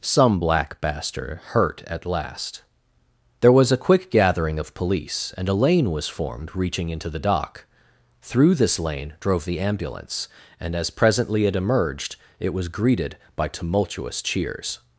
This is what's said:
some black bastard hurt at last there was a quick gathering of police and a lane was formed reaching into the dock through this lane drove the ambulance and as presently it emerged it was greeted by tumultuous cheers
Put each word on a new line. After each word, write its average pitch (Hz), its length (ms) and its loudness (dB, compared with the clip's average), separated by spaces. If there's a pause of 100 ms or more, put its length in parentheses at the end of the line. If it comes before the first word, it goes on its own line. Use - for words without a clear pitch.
some 120 360 4
black 80 420 0
bastard 73 680 -6
hurt 95 380 0
at 82 200 -10
last 78 560 -8 (800)
there 120 100 10
was 131 180 6
a 127 160 0
quick 185 240 4
gathering 85 480 2
of - 160 -8
police - 640 -4
and 95 140 -2
a 98 40 2
lane 131 380 4
was 76 160 -4
formed 69 480 -8
reaching 90 320 -2
into 82 220 -6
the 78 100 -8
dock 95 460 -2 (560)
through 151 320 4
this 123 260 2
lane 76 400 -4
drove 92 240 0
the 87 160 -4
ambulance 85 720 -6 (280)
and 85 160 -6
as 85 160 -4
presently 107 560 2
it 98 100 0
emerged 92 600 -2 (240)
it 87 140 -2
was 87 160 -4
greeted 101 480 0 (180)
by 78 140 -2
tumultuous 85 720 -4
cheers - 580 -6 (180)